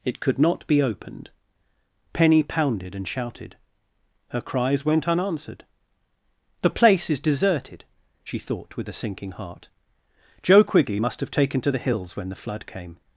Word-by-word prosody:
It 125 - -4
could 130 0 -1
not 165 +4 +2
be 150 -3 +4
opened. 115 -8 -5 0.8
Penny 160 -2 +5
pounded 120 - -2
and 95 -1 -7
shouted. 120 -2 -7 0.7
Her 120 - -4
cries 135 +3 -1
went 155 0 +1
unanswered. 170 -2 -2 1.0
"The - - +4
place 195 -8 +4
is 150 -4 0
deserted!" 150 +2 -1 0.4
she - - -6
thought - - -8
with - - -6
a - - -9
sinking 100 -2 -6
heart. 90 -1 -12 0.7
"Joe 200 +3 +8
Quigley 105 - +2
must 115 +1 -2
have - - -5
taken 140 -2 +1
to 140 - +1
the 130 - -1
hills 105 -9 -4
when 90 - -6
the 95 - -8
flood 105 +1 -9
came." 90 -2 -13
135 Hz, 160 wpm, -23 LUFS, 105-155 Hz, 1.0 s, Joe